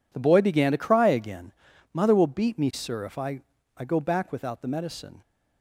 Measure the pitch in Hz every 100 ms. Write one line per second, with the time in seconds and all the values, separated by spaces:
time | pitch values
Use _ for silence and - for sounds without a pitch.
0 | _ 131 131 180 202 151 139 147 - 226
1 | 226 127 107 92 90 _ _ _ _ 165
2 | 214 208 160 135 226 214 139 - - 113
3 | 101 - 135 139 _ _ _ _ 123 165
4 | 147 175 185 131 131 117 127 151 170 -
5 | 95 90 _ _ _ _